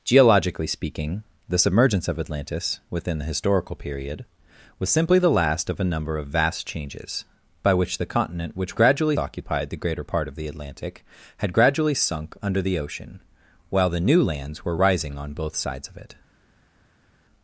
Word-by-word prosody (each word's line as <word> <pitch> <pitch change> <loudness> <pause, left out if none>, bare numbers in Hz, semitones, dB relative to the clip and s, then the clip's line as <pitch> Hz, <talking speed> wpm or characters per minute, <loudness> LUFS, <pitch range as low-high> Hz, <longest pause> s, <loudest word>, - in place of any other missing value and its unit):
Geologically 105 -11 +6
speaking, 80 +9 -4 0.2
the 90 0 0
submergence 105 0 +4
of - - -2
Atlantis, 75 -3 -4
within 85 -2 -4
the 75 - -6
historical 90 +4 0
period, 70 +1 -8 0.5
was 95 - -2
simply 165 +3 +5
the 180 -2 +4
last 80 - +2
of - - -3
a 95 -2 +1
number 80 -1 -3
of 75 -2 -6
vast 80 +2 0
changes, 70 -3 -7 0.4
by 100 - +4
which 90 -1 0
the - - -1
continent 85 0 -3
which 95 +2 -5
gradually 140 +6 +5
occupied - - -3
the - - -6
greater - - -4
part - - -2
of 70 - -12
the 80 -1 -6
Atlantic 75 -3 -10 0.3
had 95 -4 -3
gradually 140 +6 +5
sunk 80 - -1
under 95 -1 0
the 95 -2 -1
ocean, 75 0 -9 0.5
while 95 -1 +3
the 85 0 -2
new 150 - +5
lands 75 - -5
were 85 -1 -2
rising 85 -7 +2
on 75 +1 -8
both 80 +1 -6
sides - - -4
of - - -18
it. - - -18
85 Hz, 170 wpm, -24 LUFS, 75-100 Hz, 0.5 s, Geologically